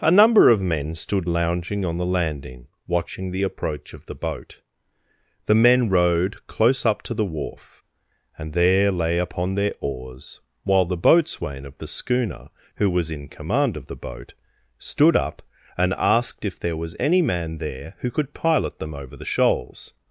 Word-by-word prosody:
A - - +5
number 215 +5 +8
of 115 -3 +5
men 80 -4 -2
stood 90 +2 -1
lounging 85 +3 -1
on 85 -2 -2
the 90 - -1
landing, 75 -8 -3 0.2
watching 90 +2 -2
the 95 +2 -2
approach 80 -6 -4
of - - -14
the - - -7
boat. - - -7 0.8
The 105 - +4
men 120 0 +5
rowed 90 +1 +1
close 125 +3 +2
up 110 - +2
to 115 - -4
the 105 - +1
wharf, 80 -5 -8 0.6
and 75 0 -7
there 95 +3 +4
lay 85 -1 0
upon 90 +2 -2
their 100 0 0
oars, 65 -1 -7 0.2
while 95 -2 +3
the 90 -1 -4
boatswain 75 - +2
of 70 - -13
the - - -8
schooner, 125 -6 -1 0.2
who 100 -2 +1
was 85 -2 0
in 75 -2 -6
command - - -1
of - - -9
the - - -8
boat, - - -10 0.4
stood - - +4
up - - -2 0.4
and 90 +1 +2
asked 115 -1 +2
if 100 - -4
there 85 -2 -2
was 80 0 -5
any 180 +4 +3
man 85 - -2
there 75 +2 -7
who 125 - -2
could 145 +2 -3
pilot 165 -2 0
them 80 0 -6
over 70 -2 -9
the - - -10
shoals. 60 - 0
90 Hz, 175 wpm, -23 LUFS, 80-105 Hz, 0.8 s, number